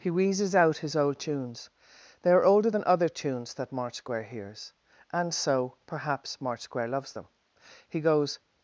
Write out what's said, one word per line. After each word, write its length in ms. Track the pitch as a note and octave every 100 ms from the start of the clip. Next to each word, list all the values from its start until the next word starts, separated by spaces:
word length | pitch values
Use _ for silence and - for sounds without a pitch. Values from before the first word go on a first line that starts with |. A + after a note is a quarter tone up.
He 80 | F#3
wheezes 460 | E3+ F#3+ G3 G3+
out 220 | F#3 E3 D#3
his 180 | D3+
old 240 | D3+ C#3+ C#3
tunes 500 | - C#3+ B2 A#2 - _ _ - - _
(they 80 | F3
are 120 | F3+
older 280 | F#3+ G3+ A3
than 160 | G#3 -
other 240 | F3+ E3+
tunes 440 | - D3 B2+ A#2 -
that 180 | B2
March 220 | C3 B2 -
Square 360 | - A2+ G#2+
hears, 400 | A#2+ G2+ G#2+ - _ _ _ _
and 220 | F3 F3
so, 420 | D#3+ D#3+ C3+ B2+ _ -
perhaps, 520 | D3+ D3 C3+ - -
March 220 | C3 A#2
Square 280 | - B2+ A#2
loves 260 | C3+ C3
them). 160 | A2 E2+ _ _ _ - - _
He 120 | E3
goes 400 | D#3 D3+ C#3+ - _ _